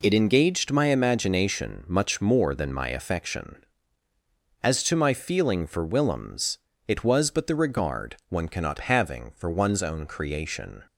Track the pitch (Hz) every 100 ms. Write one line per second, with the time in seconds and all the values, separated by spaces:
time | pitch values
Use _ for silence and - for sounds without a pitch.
0 | 104 107 107 131 165 180 - 143 147 135
1 | 123 120 101 92 95 - 58 50 76 90
2 | - - 101 127 80 69 71 67 64 64
3 | - 87 - - 50 - _ _ _ _
4 | _ _ _ _ _ _ - 127 - 165
5 | 147 127 - 180 151 90 80 85 82 120
6 | 143 64 52 50 - - _ _ - 104
7 | 117 131 151 160 151 156 156 123 82 60
8 | 53 - _ 87 82 92 78 71 - 127
9 | 80 62 57 - 87 85 101 101 85 78
10 | 76 - 73 76 78 - 50 50 -